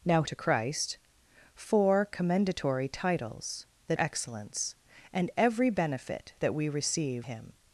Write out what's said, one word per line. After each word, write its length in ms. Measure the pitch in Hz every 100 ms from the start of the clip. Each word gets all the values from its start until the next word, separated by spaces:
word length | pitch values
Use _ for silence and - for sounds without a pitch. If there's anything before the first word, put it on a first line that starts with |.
Now 200 | 175 165
to 120 | 147
Christ 640 | - - 127 117 156 - - _ _ _ - -
four 500 | - - 214 196 196
commendatory 840 | 208 - 175 185 190 180 143 131 135
titles, 760 | - 180 170 110 - - - - _ -
that 120 | 160
excellence, 760 | 160 - - 113 104 - - - _ - -
and 200 | 185 185 -
every 320 | 233 220 254
benefit 640 | 185 160 131 - - - -
that 120 | 151
we 160 | 143 151
receive 560 | 147 - - 143 123
him. 340 | 120 110 - - _